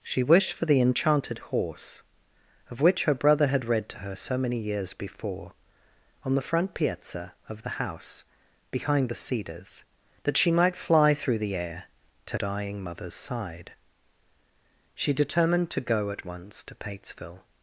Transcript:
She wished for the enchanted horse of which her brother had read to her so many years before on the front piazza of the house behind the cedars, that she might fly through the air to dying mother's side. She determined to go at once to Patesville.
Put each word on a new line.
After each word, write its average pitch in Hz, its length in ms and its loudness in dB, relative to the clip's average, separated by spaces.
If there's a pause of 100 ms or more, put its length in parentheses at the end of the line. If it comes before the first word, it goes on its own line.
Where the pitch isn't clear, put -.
She - 200 -2
wished 160 300 6
for - 120 -2
the 147 160 6
enchanted 127 580 2
horse - 600 -4 (680)
of 120 120 -6
which 180 220 4
her 151 100 2
brother 147 340 4
had 131 180 0
read 113 240 0
to - 100 -12
her 98 160 -6
so - 220 -4
many 123 200 0
years 104 360 -2
before 92 600 -8 (720)
on 135 120 0
the 135 60 2
front 175 320 -2
piazza 90 600 -4 (160)
of 110 140 -8
the - 140 -6
house - 460 -6 (480)
behind 135 380 0
the 117 60 -4
cedars, 95 680 -6 (400)
that 143 140 0
she - 140 4
might 175 240 4
fly 151 380 4
through 123 260 0
the 104 160 -2
air 87 300 -6 (420)
to - 100 -4
dying 101 460 -4
mother's 90 340 -8
side. 87 580 -6 (1200)
She - 200 0
determined 165 580 2
to - 80 0
go 107 300 0
at - 160 -8
once 90 380 -8
to - 120 -12
Patesville. 92 680 -10 (180)